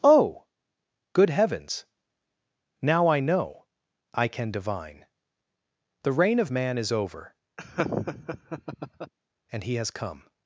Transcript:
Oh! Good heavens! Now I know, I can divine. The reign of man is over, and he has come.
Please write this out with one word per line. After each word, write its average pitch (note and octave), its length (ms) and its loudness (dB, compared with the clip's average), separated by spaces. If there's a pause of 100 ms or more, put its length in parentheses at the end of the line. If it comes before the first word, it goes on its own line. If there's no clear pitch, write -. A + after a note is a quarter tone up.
Oh! C#4 420 6 (680)
Good - 160 6
heavens! C#3+ 560 -2 (960)
Now E3 260 2
I D3+ 120 4
know, C3+ 460 -2 (480)
I A#2+ 140 0
can A#2+ 220 -6
divine. F#2 560 -8 (960)
The C3+ 100 0
reign F#3+ 280 2
of E3+ 120 0
man B2+ 280 -2
is A2 140 -2
over, G2 420 -4 (2250)
and G#2+ 140 -8
he A#2+ 120 -4
has A2+ 140 -4
come. D#2+ 340 -10 (220)